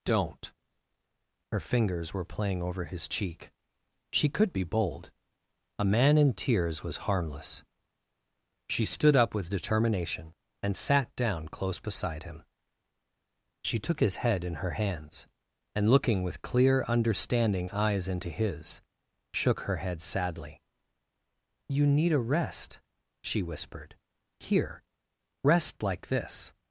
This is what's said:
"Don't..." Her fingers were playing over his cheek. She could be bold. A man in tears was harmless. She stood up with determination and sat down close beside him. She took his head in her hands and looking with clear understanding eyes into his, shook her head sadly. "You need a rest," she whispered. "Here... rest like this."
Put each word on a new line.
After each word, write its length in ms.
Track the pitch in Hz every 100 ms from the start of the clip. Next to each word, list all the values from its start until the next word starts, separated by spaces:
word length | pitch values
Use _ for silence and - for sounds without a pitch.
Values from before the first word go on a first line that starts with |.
"Don't..." 480 | - 110 90 - - _ _ _ _ _ _ _ _ _ _
Her 80 | 104
fingers 540 | - 123 104 87 85
were 120 | 98
playing 380 | 87 - 101 92
over 220 | 87 92
his 220 | 85 87 -
cheek. 440 | - 95 82 - _ _ _ _ _ _
She 180 | - 147
could 220 | - 208
be 120 | 95
bold. 480 | 90 110 95 73 - _ _ _ _ _ _ -
A 80 |
man 320 | 104 107 139 151
in 160 | 147
tears 500 | 113 - 107 85 80
was 220 | 85 -
harmless. 580 | - 95 82 71 - - _ _ _ _ _ _ _ _ _ _ -
She 180 | -
stood 300 | 107 - 151
up 200 | 143 117
with 140 | 107 85
determination 840 | 95 - 110 117 98 85 - 80 _ _ _
and 120 | 101
sat 400 | 98 - 143 127
down 340 | - 117 82 78
close 300 | - 95 -
beside 440 | - - 90 80
him. 200 | - 80 - _ _ _ _ _ _ _ _ _ _ _
She 160 | - 113
took 200 | - -
his 180 | 110 -
head 260 | 120 95
in 120 | 87
her 160 | 82 92
hands 560 | - 107 82 78 - - _ _ _ _
and 140 | 107 104
looking 340 | 135 - 98
with 180 | 92 -
clear 420 | - 123 131 135 -
understanding 840 | 120 113 107 - 120 113 95 90
eyes 360 | 101 107 101 90
into 220 | 90 87
his, 520 | 80 107 76 - - _ _ _ _ _
shook 280 | - - -
her 160 | - 90
head 240 | 92 85
sadly. 600 | - 98 90 82 - - _ _ _ _ _ _ _ _ _ _ -
"You 160 | 139
need 260 | 143 143 170
a 80 | 151
rest," 600 | 113 156 127 - - - _ _ _ _
she 220 | - 110
whispered. 520 | 85 78 - 78 76 - _ _ _ _
"Here... 440 | - 202 101 - _ _ _ _ _ _
rest 380 | 135 170 - -
like 240 | 101 92 -
this." 460 | 131 - - - _ _